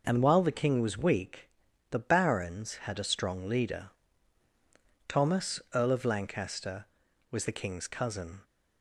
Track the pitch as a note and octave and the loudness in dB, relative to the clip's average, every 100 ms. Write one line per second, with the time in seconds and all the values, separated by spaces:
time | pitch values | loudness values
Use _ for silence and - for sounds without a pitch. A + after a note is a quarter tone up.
0 | - A#2+ C3 F3 F3 - D3+ B2+ A2+ G2+ | 2 4 6 6 4 2 0 2 0 0
1 | E3+ A2 F#2+ - - _ _ _ _ B2 | 2 2 0 -16 -20 _ _ _ _ -6
2 | - F3 F3 G#2+ F2 F#2 A2 - - G2 | 4 4 6 2 0 -8 -8 -8 -8 -6
3 | G2 - G2 F#2 F#2 B2 A2 F2 F#2+ _ | -4 -2 -2 -2 -2 0 0 -4 -10 _
4 | _ _ _ _ _ _ _ _ _ _ | _ _ _ _ _ _ _ _ _ _
5 | - C#3+ D3 F#3 - - - B2+ B2 B2+ | -2 2 2 2 -2 -8 -4 0 2 2
6 | A#2+ G#2 G2 - F#2+ - G2 F#2+ - _ | 0 -2 -4 -6 -8 -8 -8 -10 -14 _
7 | _ _ _ A#2 - - G2+ F2+ - - | _ _ _ -4 -4 -6 -8 -8 -10 -4
8 | B2 G2+ E2+ F#2+ _ _ _ _ | -4 -4 -10 -14 _ _ _ _